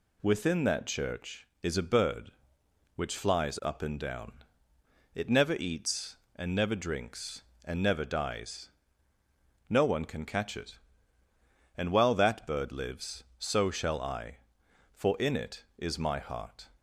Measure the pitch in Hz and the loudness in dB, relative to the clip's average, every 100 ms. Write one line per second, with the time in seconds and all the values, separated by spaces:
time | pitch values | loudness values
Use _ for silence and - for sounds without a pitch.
0 | _ _ 104 104 156 175 123 78 - - | _ _ 2 4 4 4 2 2 -2 -4
1 | 65 60 - - - _ 90 85 87 120 | -4 -4 -10 -16 -18 _ -2 0 4 4
2 | 85 57 55 _ _ _ _ _ _ - | 4 0 -12 _ _ _ _ _ _ -6
3 | 85 - 101 90 73 - 76 - 78 73 | -4 0 2 4 2 -2 -6 -4 -4 -4
4 | 67 62 55 - - _ _ _ _ _ | -6 -6 -10 -18 -20 _ _ _ _ _
5 | _ - 85 127 143 165 90 80 - - | _ -8 2 4 4 0 -2 -4 -4 -6
6 | - - _ - 90 95 107 107 85 71 | -8 -16 _ -8 -2 0 2 0 -2 -4
7 | 60 - - - _ _ - 85 101 82 | -6 -12 -12 -14 _ _ -6 0 2 2
8 | 71 78 69 57 57 - - _ _ _ | 0 -2 -2 -6 -10 -14 -18 _ _ _
9 | _ _ _ _ _ _ _ 120 147 80 | _ _ _ _ _ _ _ 2 4 2
10 | 80 80 76 98 104 - - - _ _ | -2 -8 -4 -4 -4 -10 -12 -18 _ _
11 | _ _ _ _ _ _ _ - 87 101 | _ _ _ _ _ _ _ -4 2 6
12 | 120 101 104 113 - 73 69 64 64 65 | 6 6 4 4 -4 -2 -2 -6 -8 -8
13 | - - - _ - 107 98 - 82 76 | -12 -12 -18 _ -2 2 2 0 -2 0
14 | 67 62 57 - _ _ _ _ _ _ | -2 -6 -8 -14 _ _ _ _ _ _
15 | 98 - 135 104 58 - _ - 85 78 | 0 2 0 0 -4 -12 _ -6 -6 0
16 | 78 73 - 60 53 - - _ | 0 0 -4 -10 -10 -18 -20 _